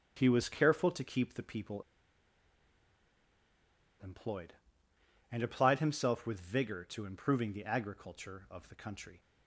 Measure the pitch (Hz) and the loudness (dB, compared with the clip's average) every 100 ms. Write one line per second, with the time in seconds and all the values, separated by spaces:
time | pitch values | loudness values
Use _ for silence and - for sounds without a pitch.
0 | _ - 127 120 - - 147 151 180 - | _ 4 6 6 2 4 6 6 0 0
1 | 127 - 120 - - 110 98 101 - _ | -4 -2 -2 -4 -8 -8 -6 -10 -10 _
2 | _ _ _ _ _ _ _ _ _ _ | _ _ _ _ _ _ _ _ _ _
3 | _ _ _ _ _ _ _ _ _ _ | _ _ _ _ _ _ _ _ _ _
4 | 98 90 117 101 80 - _ _ _ _ | -16 -8 -6 -6 -8 -18 _ _ _ _
5 | _ _ _ 120 113 - 131 139 156 143 | _ _ _ -4 -4 4 6 6 0 0
6 | 127 117 - 101 87 120 113 95 87 - | 0 0 -4 -6 -2 -2 -2 -6 -10 -8
7 | 101 95 - 131 110 101 104 120 101 95 | -8 -4 0 2 0 -4 -2 -2 -2 -10
8 | 92 - - 95 98 90 - - 110 98 | -14 -14 -14 -14 -14 -16 -16 -12 -10 -10
9 | 107 90 _ _ | -14 -18 _ _